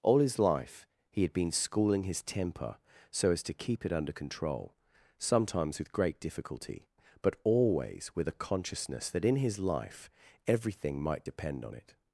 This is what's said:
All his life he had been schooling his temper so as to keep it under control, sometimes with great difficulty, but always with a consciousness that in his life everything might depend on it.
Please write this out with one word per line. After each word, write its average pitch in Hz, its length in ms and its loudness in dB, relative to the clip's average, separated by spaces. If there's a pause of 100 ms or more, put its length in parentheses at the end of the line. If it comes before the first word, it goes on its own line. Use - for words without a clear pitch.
All 123 160 8
his 135 200 2
life 80 480 2 (240)
he 101 100 0
had 85 120 2
been 87 180 0
schooling 101 540 2
his 92 180 -4
temper 87 540 -6 (340)
so 95 200 2
as 85 120 0
to - 100 -6
keep - 320 -4
it - 80 -2
under 78 180 -2
control, 69 640 -6 (440)
sometimes 95 580 0
with - 140 -8
great 90 280 0
difficulty, - 680 -10 (340)
but 98 220 2
always 92 720 2
with 82 120 0
a - 120 -6
consciousness - 720 -4
that 87 160 -2
in 123 100 4
his 120 240 0
life 82 500 -4 (380)
everything 107 540 0
might 76 240 -2
depend 69 420 -6
on 55 100 -12
it. - 220 -18 (180)